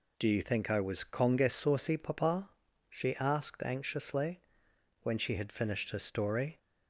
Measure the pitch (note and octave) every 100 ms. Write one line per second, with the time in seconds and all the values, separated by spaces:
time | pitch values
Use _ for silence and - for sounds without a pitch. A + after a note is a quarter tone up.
0 | _ _ A2 G#2 - A#2 G2+ G#2+ F#2+ F#2
1 | - - B2 B2+ C3 - D3 C#3 - D#3+
2 | - - D#3+ F3+ G3 _ _ _ _ -
3 | B2+ - C3+ D3 - - B2 C3 C3+ D3
4 | - C#3 D#3 F3 _ _ _ _ _ _
5 | A#2 A2+ - G2 G#2 - A2 G2+ - G2+
6 | - - G#2 A2 C#3+ - _ _